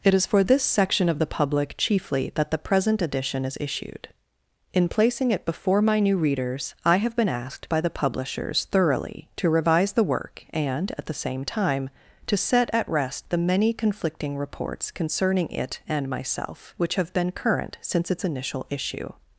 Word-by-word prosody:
It 195 -1 +6
is 190 0 +4
for 200 -2 +4
this 260 +7 +4
section 190 -5 +3
of 165 -1 0
the 160 - +2
public 145 -1 -1
chiefly 185 - 0
that 150 -1 0
the 160 - 0
present 195 +5 +2
edition 135 -4 -1
is 130 - -4
issued. 145 -2 -6 0.6
In 175 -1 +3
placing 240 +5 +2
it 195 - -1
before 185 +4 +1
my 215 0 +4
new 200 -2 +3
readers, 135 -5 -1
I 170 +1 +7
have 230 +3 -1
been 230 -4 +3
asked 125 0 -6
by 160 -1 +1
the 170 - +1
publishers 135 +1 -2
thoroughly 170 -9 0
to 170 - +2
revise 165 +4 +3
the 225 - +4
work, - - -4
and, 150 +3 -2
at - - -7
the 155 - -4
same 130 0 -4
time, 140 -11 -1 0.4
to 205 - +2
set 245 +5 +3
at 230 -1 +1
rest 135 -4 -2
the 175 - +2
many 185 +6 +3
conflicting 160 -10 -2
reports 145 0 -5
concerning 180 +1 0
it 130 - -5
and 150 -3 -1
myself, 130 0 -5
which 170 -1 -1
have 185 -2 -1
been 180 0 +1
current 225 +3 -1
since 175 -1 -1
its 185 - -2
initial 130 -5 -3
issue. 140 -1 -4
170 Hz, 185 wpm, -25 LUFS, 140-195 Hz, 0.6 s, I